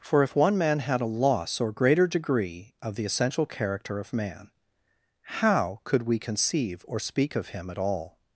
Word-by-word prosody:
For 145 -2 +4
if 135 - -3
one 155 +8 +5
man 155 -4 +2
had 135 -3 0
a 120 - -1
loss 115 -3 +1
or 115 -2 0
greater 140 +11 +5
degree 120 - -2
of 110 -3 -6
the 110 0 -4
essential 130 +9 +1
character 100 -5 -4
of 100 - -10
man, 105 -8 -6 0.7
how 95 +5 +1
could 130 -2 +1
we 115 -1 0
conceive 110 - 0
or 110 - -4
speak 135 +6 -1
of 115 -6 -3
him 90 - -9
at 90 - -11
all? 95 -4 -4
115 Hz, 185 wpm, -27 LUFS, 100-140 Hz, 0.7 s, one